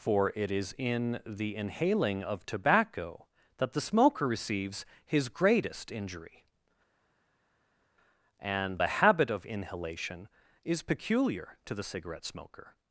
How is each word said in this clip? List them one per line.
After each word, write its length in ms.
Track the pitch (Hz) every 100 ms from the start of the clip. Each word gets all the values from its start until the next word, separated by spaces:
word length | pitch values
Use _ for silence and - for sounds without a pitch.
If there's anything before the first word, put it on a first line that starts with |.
For 320 | - 101 98
it 140 | - 101
is 240 | 98 95 -
in 400 | 127 120 120 120 -
the 280 | 101 107
inhaling 680 | 104 104 - 175 208 113 98
of 200 | 92 104 -
tobacco 800 | 104 139 196 220 - 85 85 - _ _ _
that 160 | 127
the 80 | 151
smoker 440 | - 214 277 -
receives 580 | 135 113 - 101 98 101 - -
his 240 | _ 151 123
greatest 640 | - 190 226 90 - -
injury, 540 | 110 98 87 82 - _ _ _ _ _ _ _ _ _ _ _ _ _ _ _ _ _ _ _ _
and 440 | 101 98 95 92
the 80 | 87
habit 440 | - 202 165 127
of 140 | 104
inhalation 840 | - 104 95 90 85 85 - 87 101 _ _ _
is 180 | - 165
peculiar 760 | - - - 233 262 95 - - -
to 80 |
the 100 | 101
cigarette 400 | - 95 85 78
smoker. 520 | - 87 80 - - _ _